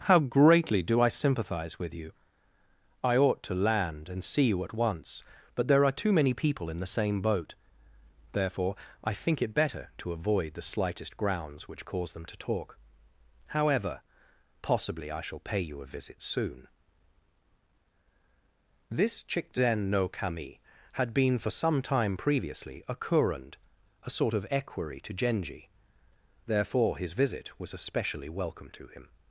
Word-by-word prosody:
How 185 -2 +9
greatly 145 - +7
do 115 +8 +2
I 120 0 +7
sympathize 100 - 0
with 85 -3 -6
you! 80 -1 -10 0.9
I 125 -1 +4
ought 140 +1 +4
to - - -4
land 90 -5 0
and 90 0 -6
see 145 +6 +5
you 95 -6 +2
at 95 - -10
once, 110 -9 -2 0.3
but 120 0 -1
there 140 0 +7
are 140 - +5
too 210 +10 +1
many 145 -9 +5
people 125 - -1
in 80 - -6
the 90 - -3
same 105 +1 0
boat, 100 -6 0 0.8
therefore 95 0 -1 0.3
I 110 - -1
think 160 +8 0
it 110 - -3
better 150 -2 0
to 90 - -5
avoid 85 -2 -1
the - - -7
slightest - - -3
grounds 85 -8 -3
which - - -12
cause 90 -3 -5
them 80 - -11
to - - -12
talk. - - -5 0.7
However, 150 -3 +1 0.6
possibly 80 -2 -1
I 75 - -5
shall - - -9
pay 100 - +1
you 75 -5 -7
a - - -12
visit 65 - -11
soon." 65 +1 -2 2.2
This 215 +6 +2
Chikzen 120 - 0
no 95 -2 +2
Kami 85 -5 -6 0.3
had 130 -3 -1
been 130 0 +4
for 110 - -3
some 155 -1 +3
time 115 -7 +1
previously 130 - -2
a - - -3
Kurand 65 +1 0 0.5
(a - - -11
sort 110 - +2
of 105 -3 -1
equerry) 135 - -4
to - - -9
Genji, 105 -2 -2 0.8
therefore 110 +2 +2
his 90 -3 -5
visit 135 +2 -1
was - - -5
especially 75 0 -2
welcome 85 -2 -7
to - - -13
him. - - -19
105 Hz, 155 wpm, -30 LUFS, 85-130 Hz, 2.2 s, How